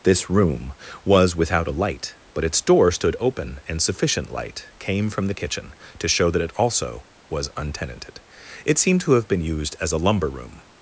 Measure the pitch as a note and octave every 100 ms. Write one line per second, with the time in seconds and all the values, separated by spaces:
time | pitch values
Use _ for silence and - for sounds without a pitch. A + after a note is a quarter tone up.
0 | - F#2+ - F#2+ F2+ B1 B1+ - - -
1 | - G2 F#2 E2+ D#2+ E2+ E2 C#2+ G2 C2+
2 | - - - - E2 - - F3+ F2+ -
3 | F2 - B2 - C2 C2 - D#2+ - F#2+
4 | D#2 - C2 B1 A#1+ - - - - G2
5 | G#2 G2+ G2 G2 E2 - - - - -
6 | - - F2 E2 E2 - A#2+ - B1 A#1
7 | - _ _ D#2 C#2 - D2 - C#2+ -
8 | - - _ - - - - D3+ F#3+ F3+
9 | D3+ B2 A2 F#2+ E2 D#2 D2+ - E2+ D#2+
10 | F2+ G#2 D2+ C2 A#1 - - -